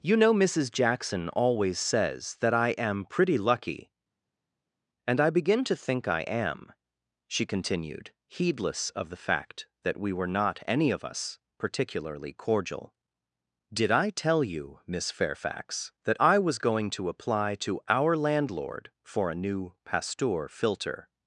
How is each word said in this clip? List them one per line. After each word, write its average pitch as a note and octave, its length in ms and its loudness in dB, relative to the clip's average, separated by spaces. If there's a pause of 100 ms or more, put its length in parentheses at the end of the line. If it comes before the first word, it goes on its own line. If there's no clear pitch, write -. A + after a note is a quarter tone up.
"You G3 140 6
know A3 160 8
Missus F3+ 380 4
Jackson A2+ 580 0
always G#2+ 480 2
says D2+ 640 0
that A2+ 160 4
I A#2 160 4
am G2+ 340 -2
pretty F3+ 320 2
lucky, G#2+ 540 0 (1160)
and B2+ 120 2
I D#3 120 4
begin F3+ 320 2
to F#3 120 0
think B2+ 320 -2
I E2 140 0
am," G2+ 520 -4 (540)
she - 160 -2
continued, E2+ 680 -4 (160)
heedless B2 640 -2
of F#2 180 -6
the F2 140 -14
fact - 420 -4 (160)
that - 160 -2
we G2+ 160 -2
were F2+ 140 -2
not F#2+ 400 0
any C3+ 240 2
of F2+ 120 -2
us - 360 -10 (180)
particularly D2+ 760 -6
cordial - 600 -2 (800)
"Did A2 160 2
I D#3 220 4
tell D#3+ 320 2
you, D2 420 -6
Miss F2 240 -4
Fairfax, - 840 -6 (120)
that - 160 0
I E3+ 200 6
was E3 200 0
going A2 400 0
to F#2 80 -4
apply G#2 540 -2
to G2+ 260 -4
our D3+ 300 2
landlord C#3 720 -2 (140)
for F#2+ 260 -2
a D#2+ 60 -4
new F#2+ 380 -4 (100)
Pasteur F2 640 -2
filter? - 600 -4 (180)